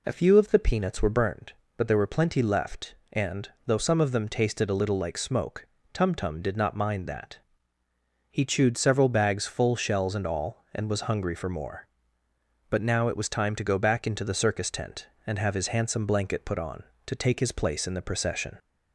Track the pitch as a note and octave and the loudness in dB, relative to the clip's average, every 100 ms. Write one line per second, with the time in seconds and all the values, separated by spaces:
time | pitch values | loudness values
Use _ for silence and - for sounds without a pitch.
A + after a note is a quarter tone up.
0 | - - F3 G#3 G#3 - - A2+ F#2+ - | -8 2 8 8 8 4 4 2 -2 0
1 | G#2+ A2+ A2 - - - _ - A2+ G#2+ | 2 4 0 -2 -16 -20 _ -6 2 2
2 | G2+ - E3 C#3 A2+ G2 - - - - | 2 2 2 2 2 0 -2 -10 -14 -18
3 | _ - F#2+ G2 - _ - G#2+ - E3 | _ -4 -4 -6 -10 _ -2 0 2 2
4 | D3 B2 G#2+ - G#2+ - G2+ G2 G#2 G2 | 2 0 -2 0 0 0 -2 0 0 0
5 | F2 - - B2 C#2 - - _ _ - | -2 -6 -4 -2 -4 -10 -18 _ _ 0
6 | F#3 E3+ E2+ D#2 F#2+ G2+ G#2 G#2 G#2 G2+ | 0 0 -4 -2 -4 0 -2 0 -2 -2
7 | E2 A#1 - - _ _ _ _ _ _ | -6 -10 -12 -20 _ _ _ _ _ _
8 | _ _ _ - C3+ - B2+ A#2 C#3+ C3 | _ _ _ -4 -2 4 2 4 2 4
9 | C3 A2+ G#2 G2+ - - B2 A#2+ - G2+ | 4 4 2 0 -4 0 0 0 0 0
10 | F#2+ G#2 F2 D#2+ D#2+ - _ - G#2+ G#2+ | 0 -2 -4 -4 -6 -10 _ -6 -4 -4
11 | - G#2+ F2+ E2+ F#2 E2+ C2+ - - _ | -2 -2 -2 -4 -4 -6 -8 -10 -18 _
12 | _ _ _ _ _ _ _ A2 A2+ A#2 | _ _ _ _ _ _ _ -2 0 0
13 | A#2 G2+ G#2 - G#2 G#2+ G2+ G2 G#2+ A#2 | 0 -2 -4 -2 -2 -2 0 2 2 0
14 | A2+ G#2 G#2 F#2+ A2+ - F2+ - A#1+ - | -2 -4 -4 0 0 0 -6 -6 -10 -14
15 | - _ - G2+ G#2 G2 - A2+ A2+ A2+ | -20 _ -6 -2 -2 -2 -2 -2 -2 -2
16 | G#2+ G#2 F#2+ - - F#2+ D#2+ - - _ | 0 0 0 -6 -4 -4 -4 -10 -18 _
17 | - B2+ B2 A#2+ A#2+ - G2 D2+ - F#2 | -10 -2 0 0 -2 0 -2 -2 -4 -4
18 | - F#2 F2 - - - _ _ _ | -4 -4 -2 -4 -8 -12 _ _ _